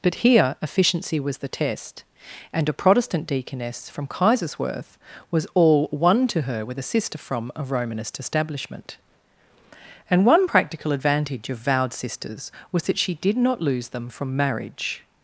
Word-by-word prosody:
But 180 -3 +2
here 230 - +5
efficiency 170 +1 +1
was 140 -1 -4
the 140 - -7
test, - - -5 0.5
and 160 -2 -1
a 150 - +1
Protestant 190 - +3
Deaconess 125 -3 -5
from 145 -1 -7
Kaiserswerth 220 - -1 0.3
was 165 -3 0
all 155 -5 +6
one 175 - +4
to 170 -9 -1
her 115 -5 -4
with 125 +4 -8
a - - -5
Sister 200 - -2
from 120 -3 -5
"a 150 - -6
Romanist 120 -4 -4
establishment." 155 0 -4 1.1
And 180 +2 +5
one 340 +10 +7
practical 155 - +1
advantage 145 -3 -1
of 130 - -4
vowed 130 +1 +1
Sisters 115 0 -8 0.2
was 175 -3 0
that - - -1
she 180 -3 +1
did 195 +8 0
not 250 -4 +1
lose 125 -5 -1
them 120 -1 -8
from 130 +3 -6
marriage. 140 -2 -2
145 Hz, 160 wpm, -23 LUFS, 130-180 Hz, 1.1 s, one